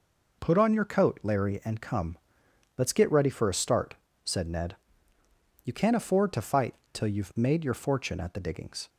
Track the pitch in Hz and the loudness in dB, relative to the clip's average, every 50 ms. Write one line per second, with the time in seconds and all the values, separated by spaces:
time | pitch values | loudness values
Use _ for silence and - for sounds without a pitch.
0 | _ _ _ _ _ _ _ _ - - 170 196 220 220 220 220 202 - - - | _ _ _ _ _ _ _ _ 0 2 4 4 6 4 4 2 0 0 2 2
1 | 185 127 - - - 101 107 98 98 101 101 101 - 113 110 - - - 123 104 | 4 2 2 0 -2 0 0 2 0 0 -2 -4 -4 -6 -6 -6 -6 -4 -4 -2
2 | 85 82 82 - _ _ _ _ _ _ _ _ _ _ _ - 131 - - - | -2 -4 -8 -12 _ _ _ _ _ _ _ _ _ _ _ -2 -2 0 4 2
3 | 208 - 151 147 139 139 - - 117 101 90 - - - 127 104 - - - _ | 4 6 4 4 4 2 0 0 0 0 0 -2 0 0 0 0 0 -4 -12 _
4 | _ _ _ _ _ - - 98 82 82 85 85 85 87 - _ _ _ _ _ | _ _ _ _ _ -6 -4 -4 -4 -2 -4 -4 -4 -6 -8 _ _ _ _ _
5 | _ _ _ _ _ _ _ _ _ _ _ _ _ 127 - - - 220 240 208 | _ _ _ _ _ _ _ _ _ _ _ _ _ -10 -4 0 0 2 2 0
6 | - - 185 190 202 190 - 127 - - - 139 123 - - _ _ _ _ - | 0 2 2 2 2 2 0 -4 -4 0 0 0 0 0 -6 _ _ _ _ -4
7 | 123 107 101 104 98 - - 117 117 131 151 170 160 131 113 - - 143 139 127 | -2 -2 -2 -2 -4 -4 -2 0 2 2 0 0 0 -4 -4 -2 0 0 0 0
8 | - - 85 80 80 90 _ 104 87 85 78 - - - - - - - _ | -2 -6 -6 -6 -6 -6 _ -6 -6 -6 -6 -6 -10 -12 -14 -14 -16 -14 _